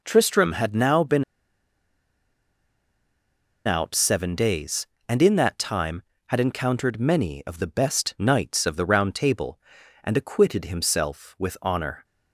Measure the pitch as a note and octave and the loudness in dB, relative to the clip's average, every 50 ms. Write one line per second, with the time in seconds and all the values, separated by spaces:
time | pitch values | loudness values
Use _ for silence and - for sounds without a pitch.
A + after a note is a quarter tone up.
0 | _ - - A3 A3+ - - G#3 F#3 E2+ E2+ - A#2 G#2+ G#2 A2 B2 C3+ D3 E3 | _ 4 4 4 4 4 2 2 2 2 0 -2 -2 -2 0 0 2 4 4 2
1 | E3 B2+ C#3+ C#3+ C3+ _ _ _ _ _ _ _ _ _ _ _ _ _ _ _ | 2 2 2 0 0 _ _ _ _ _ _ _ _ _ _ _ _ _ _ _
2 | _ _ _ _ _ _ _ _ _ _ _ _ _ _ _ _ _ _ _ _ | _ _ _ _ _ _ _ _ _ _ _ _ _ _ _ _ _ _ _ _
3 | _ _ _ _ _ _ _ _ _ _ _ _ _ A2 F2 E2 D#2+ - - - | _ _ _ _ _ _ _ _ _ _ _ _ _ -2 0 0 -2 -2 -2 -2
4 | - - A2 F2 F2+ F2+ F2 E2+ A#2 A2 F#2+ D#2 D2 - - - - _ _ _ | 2 2 0 0 0 -4 -2 0 0 0 0 -2 -4 -6 -8 -8 -8 _ _ _
5 | _ - A#2+ B2+ D#3+ G3+ G#3+ F#3 C3 - - - - - A2 F#2+ E2 D#2+ E2 F2 | _ -4 2 4 4 4 4 4 2 2 0 -2 -6 -4 -2 -2 -2 -2 -4 -8
6 | - _ _ _ _ - - A#2+ B2 C3 - - C3 B2+ B2+ A#2+ - B2+ A2 A2 | -12 _ _ _ _ -4 0 0 0 0 -2 -2 -2 -2 -2 0 -2 -4 -2 0
7 | A#2+ D3 F3 E3 G#2+ D#2+ C#2+ C#2 - - E2+ E2 F#2 D#2+ _ - C3+ C#3 - - | 0 0 2 2 0 -2 -6 -10 -10 -12 -6 -6 -6 -4 _ -2 0 0 0 -4
8 | - - - - G2+ A#2+ C#3 A#2+ E2+ - - - - - D#2 E2 F2+ E2+ G#2 G2+ | -4 -4 -6 -2 0 2 2 0 0 -2 -4 -2 -2 -2 -2 -2 0 2 2 2
9 | G2+ G2 F#2+ - D3+ C#3+ B2 - D2 B1+ - _ _ _ - - - - _ _ | 2 0 -2 -2 -2 -2 0 -2 -4 -8 -8 _ _ _ -20 -20 -20 -20 _ _
10 | - - G#2+ - - - - - G3+ F#3 - G2+ D#2+ D#2+ F2+ E2+ - - - E2+ | -6 -4 -4 -2 -4 -4 2 2 2 4 2 -6 -6 -4 -6 -4 -2 0 0 0
11 | D2+ D2 C#2+ - - - - _ F#2 F#2 - - - F#2+ F2+ F2 D#2 C#2+ - - | -2 -2 -4 -10 -18 -20 -8 _ -4 -4 -4 -4 -2 -2 -2 0 -2 -4 -8 -10
12 | - _ _ _ _ _ | -18 _ _ _ _ _